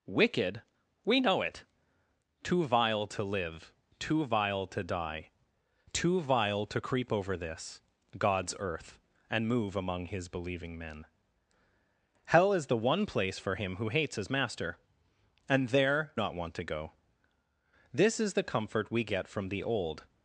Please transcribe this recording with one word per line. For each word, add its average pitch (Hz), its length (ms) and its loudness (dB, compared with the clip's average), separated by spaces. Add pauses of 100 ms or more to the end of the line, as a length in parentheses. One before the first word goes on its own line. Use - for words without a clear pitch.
Wicked? 107 560 2 (420)
We 254 160 4
know 185 220 2
it! - 200 -6 (800)
Too 180 240 2
vile 113 420 4
to - 160 -4
live, 90 480 -4 (280)
too 156 260 0
vile 101 420 2
to 104 160 -6
die, 82 460 -4 (600)
too 180 300 2
vile 107 460 2
to - 120 -2
creep 127 320 -2
over 98 240 0
this, 82 460 -8 (360)
God's 95 440 2
earth, 87 380 -6 (300)
and 113 200 0
move 107 260 0
among 90 300 -2
His 90 240 -6
believing 87 500 -8
men. 78 260 -12 (1200)
Hell 185 260 6
is 165 140 0
the 123 100 2
one 143 280 2
place 98 340 -2
for 95 160 -2
him 92 220 -4
who 110 120 -4
hates 143 260 -2
his 98 140 -4
master, 123 480 -4 (720)
and 135 200 4
there 139 460 2
not 98 180 0
want 85 220 -6
to 90 80 -4
go. 78 300 -6 (1000)
This 208 280 2
is 208 120 0
the 190 120 2
comfort 107 480 -2
we 117 100 2
get 98 240 -2
from 98 220 -4
the 98 140 -4
old. 87 420 -2 (200)